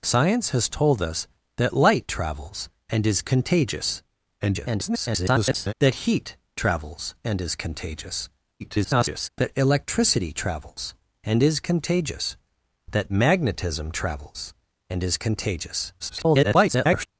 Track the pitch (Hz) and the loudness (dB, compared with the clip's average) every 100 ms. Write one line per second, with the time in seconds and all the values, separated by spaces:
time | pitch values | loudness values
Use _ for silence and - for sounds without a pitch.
0 | - 123 160 240 - 127 - - 151 120 | 2 2 4 2 0 0 0 2 2 4
1 | 82 87 - _ _ - 120 135 170 123 | 0 -4 -10 _ _ -2 0 4 4 4
2 | - - 82 73 73 - - _ _ 117 | -2 -4 -4 -6 -10 -12 -12 _ _ 0
3 | 107 101 - 127 - 180 120 76 - - | 2 0 2 0 2 2 2 -2 -4 -6
4 | _ _ _ _ 104 98 - 107 - 233 | _ _ _ _ -2 -2 -2 -4 -2 -4
5 | - 104 92 127 104 - - 110 135 - | -2 -2 2 2 2 0 -4 2 2 2
6 | - 202 - - _ - 104 85 76 78 | 0 0 -2 -18 _ -2 0 0 -4 -10
7 | - - 117 98 85 - 85 80 82 78 | -12 -8 -4 -2 -4 -4 -6 -6 -8 -8
8 | - - - _ _ _ - - 98 127 | -8 -10 -10 _ _ _ -4 -2 2 2
9 | 117 - - - 127 - 135 143 - - | 2 -2 -10 -2 -2 2 2 2 0 0
10 | 233 - 85 - 98 82 - - - - | 2 0 -2 -4 -4 -4 -10 -12 -12 -12
11 | _ _ 107 113 143 147 - 175 - 175 | _ _ 0 2 4 2 -2 -2 0 -2
12 | 151 - - - _ _ _ _ - 107 | -2 -6 -8 -10 _ _ _ _ -4 -2
13 | 95 98 127 185 135 - 87 80 76 - | 0 2 4 4 0 0 -4 -4 -6 -4
14 | 90 73 71 - - _ _ _ _ 95 | -4 -6 -10 -14 -14 _ _ _ _ -4
15 | 90 - 113 107 113 85 - - - _ | -2 -2 -2 -2 -2 -4 -6 -8 -8 _
16 | - - 165 139 131 165 208 123 147 196 | -12 -2 4 4 6 4 4 4 2 2
17 | - | -2